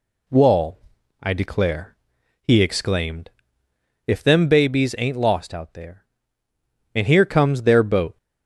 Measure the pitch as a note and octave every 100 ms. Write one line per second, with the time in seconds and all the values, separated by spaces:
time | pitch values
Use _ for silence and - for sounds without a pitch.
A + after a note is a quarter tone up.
0 | _ _ _ C3 C#3 F#2 E2 - _ _
1 | _ _ G2 F#2 F#2+ - F2+ D#2+ F2+ _
2 | _ _ _ _ - A2+ F#2 - - F#2
3 | E2 E2 - _ _ _ _ _ _ _
4 | - A#2+ C#3 E3 D#3+ D3+ C#3 C3+ C3+ -
5 | B2 B2 A#2+ F#2 - E2+ E2 F2 E2+ F2+
6 | _ _ _ _ _ _ _ _ _ A2+
7 | G#2 E3+ F#3+ D#3 C#3+ C3 A#2 A#2 G#2+ G2+
8 | E2 _ _ _